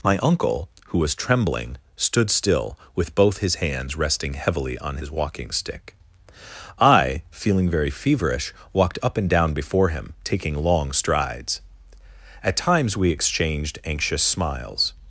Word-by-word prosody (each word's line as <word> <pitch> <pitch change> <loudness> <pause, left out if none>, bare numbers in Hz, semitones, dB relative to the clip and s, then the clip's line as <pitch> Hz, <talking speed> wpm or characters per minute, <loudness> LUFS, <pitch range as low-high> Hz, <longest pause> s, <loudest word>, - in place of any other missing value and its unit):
My 100 -1 +4
uncle, 170 - +1 0.2
who - - -3
was 75 -3 +2
trembling, 115 - -1 0.2
stood 115 -3 +2
still, 100 - +2 0.2
with 85 -2 -2
both 100 +2 +4
his 95 -4 +1
hands 70 -6 -4
resting 75 -3 -1
heavily 65 -2 -3
on 70 -1 -7
his 70 +1 -9
walking 75 -2 -5
stick; - - -5 0.8
I, 65 +5 +6
feeling 95 +1 +1
very 75 -4 0
feverish, 120 - -1 0.2
walked - - +2
up - - -1
and 90 - 0
down 85 -3 +3
before 85 +6 +1
him, 80 -3 -8
taking 80 -2 -3
long 75 -2 +1
strides. - - 0 0.8
At - - 0
times 155 - +2
we 90 -3 +3
exchanged 75 -1 0
anxious 75 -2 0
smiles. - - 0
80 Hz, 145 wpm, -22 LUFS, 75-95 Hz, 0.8 s, I